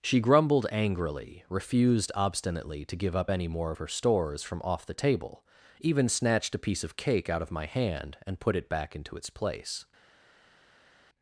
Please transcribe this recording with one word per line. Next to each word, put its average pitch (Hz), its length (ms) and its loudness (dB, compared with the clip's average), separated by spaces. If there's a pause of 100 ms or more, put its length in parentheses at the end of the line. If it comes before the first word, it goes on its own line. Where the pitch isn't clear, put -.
She 127 160 4
grumbled 139 520 6
angrily, 87 760 -2
refused 120 680 4
obstinately 87 720 -2
to - 100 -8
give 90 200 -2
up 92 160 0
any 90 200 0
more 82 240 -2
of 78 80 -6
her 80 100 -8
stores 87 540 2
from - 200 -8
off 90 240 -2
the - 80 -10
table, - 500 -2 (360)
even 143 280 2
snatched 113 460 2
a 110 100 -6
piece 98 200 -2
of 82 120 -10
cake 110 340 0
out 82 120 0
of 82 80 -8
my 78 140 -4
hand 95 640 -4
and 95 140 -6
put 104 160 0
it 80 120 -4
back 78 260 -4
into - 220 -10
its - 140 -12
place. - 560 -8 (1400)